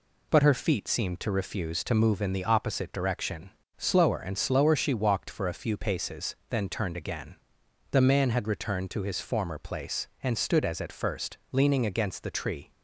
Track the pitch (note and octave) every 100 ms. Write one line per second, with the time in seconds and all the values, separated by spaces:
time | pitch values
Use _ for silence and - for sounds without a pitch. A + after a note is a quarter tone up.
0 | _ _ _ D#3 C#3+ C3 - B2 - -
1 | F#2+ F2+ - F#2+ - G2+ D#2+ E2 - A2
2 | A2+ F#2+ G2 F#2+ F#2+ A2+ A2 - F#2 G2+
3 | F#2 F2 - D#2+ F#2+ _ _ _ - F#3
4 | D#3 F2+ F#2 G2 - C3 D3 D#3 - A2+
5 | G#2+ F#2+ - - F#2 F2 A#2 G#2 - F#2
6 | - D#2 - - _ A#2 G2 - G2 E2+
7 | D#2 D#2+ C2+ - _ _ _ _ _ C3+
8 | B2+ C#3 C3+ A#2 G#2+ G#2 - F#2+ F#2+ A2
9 | G2 - - A#2 F2 D#2 - E2 C#2+ -
10 | - _ B2+ A#2 - D#3+ F2+ E2 E2 -
11 | G2+ D2+ - - _ B2+ C#3+ C#3 A2+ F#2+
12 | G2+ - G2 - A2+ D2+ C#2+ _